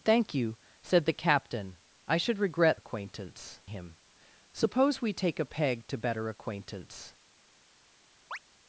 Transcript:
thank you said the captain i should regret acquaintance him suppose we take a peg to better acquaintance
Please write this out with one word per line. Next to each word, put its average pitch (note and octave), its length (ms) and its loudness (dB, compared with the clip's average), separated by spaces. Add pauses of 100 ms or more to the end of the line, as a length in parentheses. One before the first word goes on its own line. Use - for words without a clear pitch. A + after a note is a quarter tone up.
thank A3+ 300 4
you A2+ 240 0 (240)
said E3+ 260 4
the D#3 60 2
captain A2+ 640 0 (300)
i D#3+ 120 2
should G#3+ 200 0
regret E3 420 4
acquaintance - 880 -10
him F2+ 320 -10 (560)
suppose C4 480 2
we A3 140 -2
take F3+ 240 0
a D3+ 80 0
peg C3 400 -2
to C3 100 -4
better A2+ 320 -2
acquaintance - 880 -10 (1500)